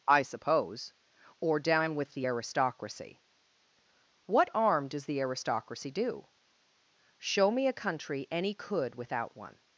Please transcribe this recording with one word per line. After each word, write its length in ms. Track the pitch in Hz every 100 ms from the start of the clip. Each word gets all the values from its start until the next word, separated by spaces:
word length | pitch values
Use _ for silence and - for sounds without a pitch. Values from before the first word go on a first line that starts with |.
| -
I 140 | 143
suppose, 720 | 135 113 - 160 92 113 - _ _ _ - _
or 200 | 165 151
'Down 360 | 151 160 160
with 180 | 147 143
the 140 | -
Aristocracy!' 960 | 127 120 - - 127 - 104 - - - _ _ _ _ _ _ _ _ _ _
What 260 | - 226 349
'arm 360 | 214 220 160 139
does 180 | 147 139
the 120 | 139
aristocracy 680 | 131 127 - 113 - 120 139
do? 380 | 139 240 139 - _ _ _ _ _ _ _ _ _
Show 320 | - 208 196
me 180 | 240 269
a 60 |
country 540 | 247 208 160 - 139 -
any 220 | 170 196
could 400 | 202 - 196 123
without 420 | 123 120 123 117
one! 240 | - 98 - _